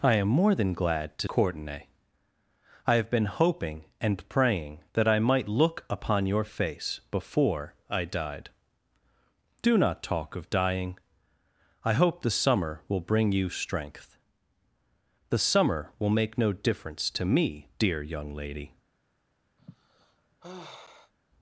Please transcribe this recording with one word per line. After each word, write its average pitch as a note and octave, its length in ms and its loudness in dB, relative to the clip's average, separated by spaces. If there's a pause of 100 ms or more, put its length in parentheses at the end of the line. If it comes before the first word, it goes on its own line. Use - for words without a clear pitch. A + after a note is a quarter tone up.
I B2+ 120 4
am G2+ 120 2
more F3+ 280 4
than G2 180 2
glad D#2+ 460 -2
to - 100 -6
Courtenay. D#2 640 -2 (960)
I A#2+ 100 2
have A2+ 140 0
been A2+ 160 2
hoping F#2 600 0 (140)
and G#2 300 -2
praying F2 520 0 (120)
that A2 140 2
I A2 100 4
might A#2+ 300 2
look C#3 420 0
upon G2+ 380 0
your G#2 160 0
face - 680 -6
before F2+ 640 -2 (160)
I F#2 160 -2
died.'' D#2 440 -6 (1120)
Do A#3 120 4
not A#2 280 2
talk D#2+ 320 -4
of E2+ 160 -8
dying. F#2 480 -2 (840)
I A2+ 100 2
hope E3 280 2
the B2 80 0
summer F2 580 0
will G2 120 0
bring G#2+ 320 2
you F#2+ 180 2
strength.'' - 680 -8 (1160)
The A2+ 80 2
summer G2 580 0
will G#2 140 0
make A2 260 0
no G#2+ 160 2
difference F#2+ 580 -4
to - 140 -4
me, F#2+ 440 0 (100)
dear E2 240 0
young D2+ 320 -8
lady. D2 380 -10 (2750)